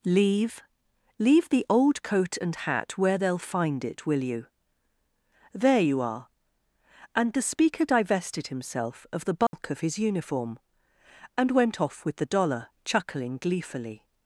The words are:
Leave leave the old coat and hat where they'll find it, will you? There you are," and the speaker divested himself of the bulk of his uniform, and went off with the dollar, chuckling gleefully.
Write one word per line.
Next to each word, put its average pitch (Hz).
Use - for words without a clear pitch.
Leave 202
leave 277
the 254
old 262
coat 185
and 170
hat -
where 190
they'll 185
find 156
it, -
will 143
you? 120
There 247
you 139
are," 120
and 233
the 269
speaker -
divested 202
himself 127
of 165
the 170
bulk -
of 143
his 160
uniform, 147
and 254
went 240
off -
with 151
the 151
dollar, 143
chuckling 131
gleefully. 131